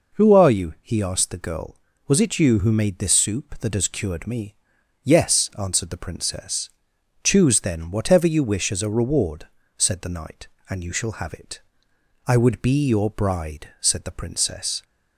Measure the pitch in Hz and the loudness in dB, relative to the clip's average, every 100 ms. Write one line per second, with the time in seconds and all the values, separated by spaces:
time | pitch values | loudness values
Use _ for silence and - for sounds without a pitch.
0 | _ - 214 196 165 104 85 - - 110 | _ 2 8 8 8 4 -2 -10 -4 -4
1 | 92 92 - 90 - 80 - _ _ _ | -2 -2 -4 -4 -8 -8 -10 _ _ _
2 | - 139 220 - 147 110 107 110 104 90 | 0 2 2 2 4 4 4 2 0 -4
3 | 98 - - 113 - - 110 104 - - | 0 0 0 -4 -8 -8 -4 -2 -4 -6
4 | 101 82 101 120 101 _ _ _ _ _ | -6 -6 -6 -8 -8 _ _ _ _ _
5 | - 160 98 - - - 95 - 87 87 | 2 2 4 -2 -2 -6 -4 -4 -6 -10
6 | - 82 - - - - - _ _ _ | -10 -8 -8 -8 -10 -10 -10 _ _ _
7 | _ _ - 202 160 123 101 82 82 104 | _ _ 2 4 6 4 0 -8 -6 -6
8 | - 180 170 156 123 98 - 95 107 110 | 4 4 4 0 0 -2 -2 -4 -2 0
9 | 120 151 90 76 - _ _ _ - 87 | 2 2 0 -6 -18 _ _ _ -4 -2
10 | 87 85 80 - - _ _ 92 87 - | -6 -8 -10 -16 -20 _ _ -8 -6 -6
11 | - - 82 - - - _ _ _ _ | -6 -6 -10 -10 -16 -18 _ _ _ _
12 | _ _ - 123 120 104 123 139 143 107 | _ _ 0 4 4 0 -2 0 2 0
13 | 107 - 101 90 78 76 - _ - 87 | 0 -2 -2 -2 -8 -12 -20 _ -4 -4
14 | - - 85 90 - 92 - - _ _ | -8 -10 -12 -6 -6 -6 -8 -10 _ _
15 | _ | _